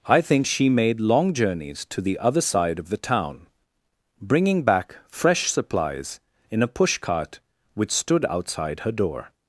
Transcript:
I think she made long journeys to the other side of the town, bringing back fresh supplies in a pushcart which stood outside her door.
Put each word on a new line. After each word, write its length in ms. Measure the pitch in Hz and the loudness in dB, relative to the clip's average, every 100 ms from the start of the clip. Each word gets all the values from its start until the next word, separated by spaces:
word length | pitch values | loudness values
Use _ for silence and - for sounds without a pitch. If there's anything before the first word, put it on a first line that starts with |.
I 160 | - 143 | 4 2
think 260 | 165 139 135 | 4 2 2
she 240 | - 135 | 2 4
made 300 | 123 113 113 | 4 2 2
long 340 | 110 123 185 | 4 4 4
journeys 500 | 139 104 87 73 71 - | 0 0 -2 -8 -12 -8
to 140 | - | -4
the 180 | 95 92 | -2 0
other 220 | 117 151 | 0 0
side 400 | - 98 85 85 | 0 0 0 -2
of 80 | 80 | -6
the 80 | 104 | -8
town, 520 | - 120 78 65 - _ _ _ _ _ _ _ | -2 -2 -2 -10 -20 _ _ _ _ _ _ _
bringing 400 | 101 147 190 190 | 0 2 2 2
back 340 | 120 92 - - _ | 2 2 0 -18 _
fresh 440 | - - 175 - | 0 2 2 0
supplies 680 | - - 98 78 69 - - _ _ _ | -4 -2 -2 -2 -6 -10 -14 _ _ _
in 120 | 110 | -2
a 60 | 117 | -2
pushcart 720 | - 185 - - 82 76 - _ _ _ | 2 0 0 -2 -4 -4 -12 _ _ _
which 180 | - 107 | -4 -4
stood 320 | - - 165 143 | -4 0 0 2
outside 540 | 90 - - 78 76 | -4 -4 -6 -6 -4
her 120 | 113 | -4
door. 400 | 113 92 65 - _ | -2 -2 -2 -12 _